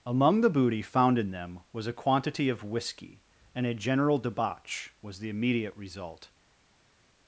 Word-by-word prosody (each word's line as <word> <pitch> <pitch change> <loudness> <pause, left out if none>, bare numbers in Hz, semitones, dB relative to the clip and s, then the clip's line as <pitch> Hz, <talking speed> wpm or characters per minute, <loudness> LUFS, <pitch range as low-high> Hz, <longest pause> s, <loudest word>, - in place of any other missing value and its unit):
Among 135 - +4
the 235 - +6
booty 125 - +2
found 125 +1 +4
in 105 -4 -2
them 90 -1 -10
was 110 -2 -8
a 120 - -4
quantity 140 +3 +1
of 120 -5 -4
whiskey, 115 +3 -7 0.3
and 125 0 -2
a 120 - -2
general 135 +6 +2
debauch 125 -3 -5
was 100 -3 -13
the 110 +1 -8
immediate 110 -1 -1
result. 95 -5 -13
120 Hz, 155 wpm, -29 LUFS, 105-130 Hz, 0.3 s, the